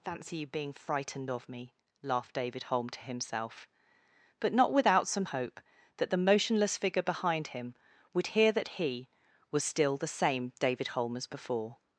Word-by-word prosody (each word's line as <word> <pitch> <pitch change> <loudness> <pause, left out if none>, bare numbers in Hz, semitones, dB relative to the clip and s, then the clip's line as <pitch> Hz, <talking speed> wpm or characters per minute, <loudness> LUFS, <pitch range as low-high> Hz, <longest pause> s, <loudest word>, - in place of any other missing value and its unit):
Fancy 170 -2 -7
you 150 -1 -6
being 145 0 -5
frightened 140 -3 -4
of 125 -1 -5
me!" 125 -1 -12 0.3
laughed 125 -3 -2
David 130 -1 -4
Holm 120 -2 -1
to - - -10
himself, 115 -3 -6 0.7
but - - 0
not 255 +2 +6
without 265 -10 +6
some 200 -2 0
hope, 130 -9 -5 0.4
that - - -1
the 185 - +3
motionless 205 +2 +4
figure 190 -1 +1
behind 170 -3 0
him 120 -1 -9 0.4
would 180 0 +1
hear 220 +1 +6
that 220 -1 -1
he. 130 -7 -3 0.4
was 150 -1 +1
still 145 -2 +2
the 165 - -4
same 125 -5 0
David 130 -2 +1
Holm 120 -1 -2
as 125 +1 -5
before. 120 -5 -5
140 Hz, 170 wpm, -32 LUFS, 125-180 Hz, 0.7 s, not